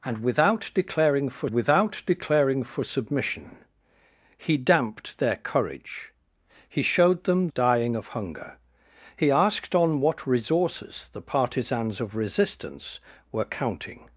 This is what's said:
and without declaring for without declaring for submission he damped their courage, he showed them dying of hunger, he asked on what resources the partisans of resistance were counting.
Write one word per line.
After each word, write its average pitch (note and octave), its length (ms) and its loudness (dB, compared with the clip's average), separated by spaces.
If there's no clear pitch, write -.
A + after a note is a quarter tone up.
and A2+ 160 -4
without D3+ 540 2
declaring D3 560 2
for C3 200 -6
without D3 560 2
declaring C#3 580 2
for B2 200 -6
submission - 760 -4
he D#3 200 0
damped B2+ 600 0
their A#2 180 2
courage, - 760 -4
he - 140 -2
showed F3 420 2
them F#3 240 2
dying A#2+ 480 2
of A2 140 -6
hunger, F#2+ 480 -8
he D3 140 2
asked F3+ 440 0
on E3 260 2
what D#3 260 0
resources D3+ 840 -2
the A2 80 -10
partisans A#2+ 800 -2
of G#2 140 -6
resistance G#2+ 840 -4
were A2 140 -2
counting. - 720 -6